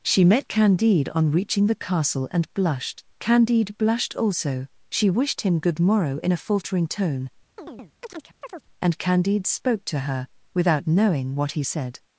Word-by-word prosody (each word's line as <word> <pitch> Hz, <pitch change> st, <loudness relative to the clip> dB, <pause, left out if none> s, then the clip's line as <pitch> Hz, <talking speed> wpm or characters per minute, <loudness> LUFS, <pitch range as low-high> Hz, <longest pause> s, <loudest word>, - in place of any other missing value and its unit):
She 185 Hz, -, +4 dB
met 215 Hz, +10 st, +4 dB
Candide 205 Hz, -5 st, +3 dB
on 160 Hz, -2 st, +1 dB
reaching 200 Hz, +5 st, +1 dB
the 225 Hz, -, +1 dB
castle 150 Hz, -9 st, -2 dB
and 170 Hz, -2 st, -2 dB
blushed; 165 Hz, -9 st, -3 dB, 0.2 s
Candide 230 Hz, -2 st, +2 dB
blushed 225 Hz, +2 st, 0 dB
also; 145 Hz, -, -2 dB, 0.2 s
she 210 Hz, -3 st, +2 dB
wished 255 Hz, +10 st, 0 dB
him 180 Hz, -6 st, +1 dB
good 170 Hz, 0 st, -1 dB
morrow 175 Hz, -7 st, +2 dB
in 180 Hz, +2 st, 0 dB
a -, -, +1 dB
faltering 185 Hz, -2 st, -2 dB
tone, 145 Hz, -9 st, -3 dB, 1.5 s
and 175 Hz, -3 st, +1 dB
Candide 185 Hz, +2 st, +1 dB
spoke 225 Hz, -4 st, -1 dB
to 150 Hz, -, -3 dB
her 130 Hz, -2 st, -4 dB, 0.3 s
without 175 Hz, -3 st, +1 dB
knowing 160 Hz, -7 st, +1 dB
what 145 Hz, 0 st, -2 dB
he 155 Hz, -3 st, -3 dB
said. 130 Hz, -3 st, -5 dB
180 Hz, 155 wpm, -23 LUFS, 150-205 Hz, 1.5 s, She